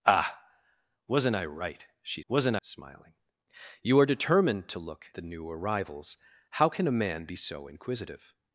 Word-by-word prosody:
"Ah! - - +5 0.7
wasn't 130 -2 +3
I 95 -4 -2
right?" 75 0 -8 0.2
she - - -6
wasn't, 130 -2 +3
smiling. - - -11 0.7
"You 130 +6 +5
are 140 - +10
determined 140 - +3
to 85 -2 -8
look - - -14
the - - -10
new 85 -1 -10
arrivals. 80 -4 -3 0.4
How 155 +1 +8
can 170 0 0
a 115 -4 +2
man 80 -5 -3
be 90 +2 -10
so 70 -4 -6
inquisitive? 105 - -9
100 Hz, 155 wpm, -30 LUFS, 80-130 Hz, 0.7 s, are